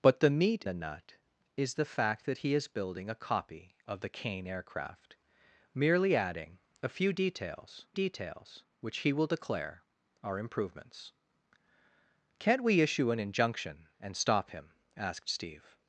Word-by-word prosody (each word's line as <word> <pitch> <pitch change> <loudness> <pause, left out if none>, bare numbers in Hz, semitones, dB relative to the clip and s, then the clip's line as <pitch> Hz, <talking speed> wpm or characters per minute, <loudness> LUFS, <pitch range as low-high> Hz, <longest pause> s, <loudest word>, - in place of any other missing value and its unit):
But 130 - +9
the 155 - +9
meat 190 +8 +3
the 95 - -2
nut 80 -3 -9 0.4
is 135 -2 0
the 155 - +2
fact 110 -6 0
that 135 -2 -1
he 145 0 0
is 145 0 +2
building 95 -4 -5
a - - -2
copy 90 -3 -4
of - - -6
the - - -6
Kane 95 -1 -5
Aircraft, 95 -1 -8 0.6
merely 175 +7 +5
adding 85 -1 -2 0.2
a - - 0
few 195 +1 +2
details 190 0 -4
details 195 -2 -5 0.2
which - - -5
he 145 - +3
will 155 +3 +3
declare 165 0 -3 0.4
are 95 -1 -3
improvements." 110 +3 -6 1.3
"Can't 240 +4 +4
we 220 -7 +7
issue 145 -5 +4
an 115 - +1
injunction 100 -7 0
and 100 -2 -10
stop - - +3
him?" - - -13 0.3
asked - - -5
Steve. 80 -3 -5
120 Hz, 150 wpm, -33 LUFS, 95-155 Hz, 1.3 s, But